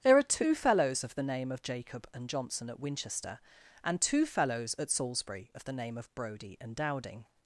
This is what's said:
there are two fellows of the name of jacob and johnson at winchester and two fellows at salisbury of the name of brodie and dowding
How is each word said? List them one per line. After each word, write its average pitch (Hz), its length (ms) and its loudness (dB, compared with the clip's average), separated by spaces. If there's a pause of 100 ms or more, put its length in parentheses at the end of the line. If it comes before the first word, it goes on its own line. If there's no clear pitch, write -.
there 262 140 10
are 285 60 8
two 320 320 2
fellows 165 480 4
of 127 100 -8
the - 80 -2
name 131 300 -2
of 127 100 -6
jacob 123 500 -8
and 123 160 -8
johnson 120 440 -4
at 117 80 -12
winchester 135 600 -6 (440)
and 175 180 0
two 294 240 4
fellows 120 540 0
at 147 100 -4
salisbury 120 640 -2
of - 120 -14
the 135 80 -6
name 117 220 -6
of 117 200 -10
brodie 107 440 -8
and 113 160 -10
dowding 135 500 -4 (200)